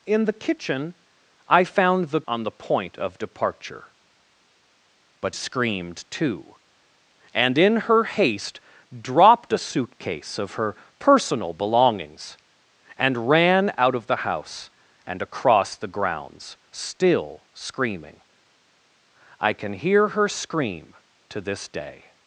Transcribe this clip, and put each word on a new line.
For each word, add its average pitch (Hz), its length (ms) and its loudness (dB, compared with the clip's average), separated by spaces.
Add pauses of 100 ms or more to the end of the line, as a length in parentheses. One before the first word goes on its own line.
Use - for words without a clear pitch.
In 214 200 2
the 214 80 0
kitchen 165 600 -4 (520)
I 175 160 6
found 185 460 2
the 147 180 0
on 117 160 -4
the 107 80 -4
point - 480 -4
of 92 200 -6
departure. - 720 -8 (1300)
But 95 160 -6
screamed, 95 800 -6
too, - 460 -6 (760)
and 127 240 2
in 202 200 4 (100)
her 226 180 4
haste 117 540 -2 (420)
dropped 175 520 4
a 202 60 2
suitcase - 800 -6
of 101 160 -8
her 107 200 -4 (240)
personal 127 540 4
belongings 104 840 0 (600)
and 120 320 0
ran 180 480 4
out 127 180 2
of 117 120 -6
the 120 160 -2
house - 480 -8 (340)
and 92 160 -8
across 101 540 2
the - 120 -10
grounds, 90 720 -6 (140)
still 95 840 -2
screaming. 95 680 -8 (1200)
I 107 140 0
can 101 200 -8
hear 196 360 2
her 208 200 -2
scream 104 680 -6 (340)
to 107 120 -8
this 98 280 -8
day. 73 440 -12 (140)